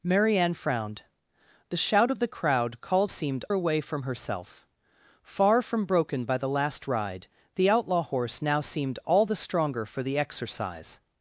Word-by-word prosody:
Marianne 185 -1 +3
frowned. 110 -9 -3 0.7
The 175 - -3
shout 205 +7 +5
of 270 - -1
the 240 - 0
crowd 120 - 0
called 190 +2 +2
seemed 140 -9 -4
away 170 -6 +1
from 150 -1 -5
herself. 120 -8 -7 0.6
Far 210 +5 +4
from 220 -2 -2
broken 160 -9 +1
by 130 - +1
the 135 +1 -3
last 140 0 -1
ride, 105 -7 -3 0.3
the 190 +1 +4
outlaw 190 -6 +3
horse 125 -5 -3
now 150 0 +2
seemed 140 -3 -4
all 190 +6 +5
the 215 -1 -2
stronger 150 -13 -1
for 130 +5 -6
the 135 +2 -2
exercise. 110 - -5
150 Hz, 160 wpm, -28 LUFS, 125-185 Hz, 0.7 s, shout